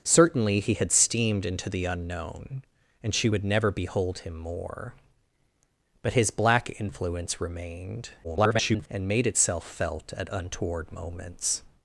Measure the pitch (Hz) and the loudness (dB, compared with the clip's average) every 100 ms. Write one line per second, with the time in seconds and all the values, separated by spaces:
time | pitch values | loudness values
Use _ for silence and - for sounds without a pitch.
0 | - - 165 131 107 101 107 104 95 - | 6 8 8 6 2 2 2 0 4 4
1 | - 117 113 104 92 90 - 92 90 87 | 4 2 0 0 -2 -4 -4 -2 -2 -4
2 | 85 87 80 - - 135 - _ _ _ | -6 -6 -8 -10 -12 -12 -14 _ _ _
3 | 113 - 117 104 101 107 110 92 92 107 | -4 0 2 2 2 2 2 0 -2 -2
4 | 92 90 92 82 82 87 90 - 120 - | -2 -4 -10 -10 -8 -8 -8 -10 -12 -16
5 | _ _ _ _ _ _ _ _ _ _ | _ _ _ _ _ _ _ _ _ _
6 | 113 123 107 - 107 120 - - 101 - | 2 4 2 4 4 4 2 -6 -6 -4
7 | 90 85 90 - 87 85 85 85 95 113 | -4 -4 -6 -6 -6 -6 -10 -10 -10 -10
8 | - - - - 107 110 - 107 - 101 | -12 -14 -6 4 4 4 2 0 0 -4
9 | 95 110 120 - - 85 - - 85 78 | 0 2 2 2 2 0 -6 -4 -2 -4
10 | - - 95 98 87 - 87 85 80 85 | -8 -8 -4 -4 -6 -4 -4 -4 -6 -10
11 | 85 87 87 92 - - - _ | -10 -10 -12 -6 -4 -4 -6 _